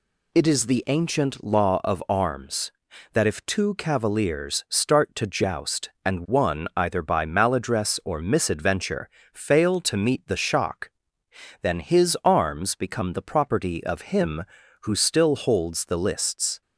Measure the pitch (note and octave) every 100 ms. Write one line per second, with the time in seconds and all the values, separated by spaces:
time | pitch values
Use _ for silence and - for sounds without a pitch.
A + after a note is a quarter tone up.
0 | _ _ _ E3+ D#3+ C#3 A2 B2 - D3
1 | E3 - C#3 - G#2+ G#2+ G2+ F#2 - F#2
2 | - G2 F2+ C#2 C#2 - - _ _ -
3 | - A2+ G#2+ - - - G#3 G3+ E3 C#3
4 | G#2+ G#2 G2 D2 C#2+ - - - - D3+
5 | - - G#2+ - G2 D#2 D2 - - _
6 | F#2+ F#2 F2 C3 A2 D2+ E2+ - E2+ F#2
7 | D#2+ E2 D#2 F2+ A#2 B2+ A2+ A2+ G#2 -
8 | - D#2+ E2+ D3+ - D#2+ F#2+ F#2+ - -
9 | - _ _ - - D3 F3 F#3 - G#2
10 | G#2+ C3 - F2+ - D3 F2+ - - _
11 | _ _ _ - - - F#2+ F2 - F3
12 | F3 - - F3+ D#2+ D2 F#2 - F#2+ -
13 | F#2 E2+ - D#3 C#3+ A2 F#2 E2 - E2+
14 | - G3+ E3+ D#2 F2 - _ _ - G#2
15 | - D#3+ D#3+ C#3 - G#2 E2+ E2 - F2
16 | F#2+ D#2+ - - - - _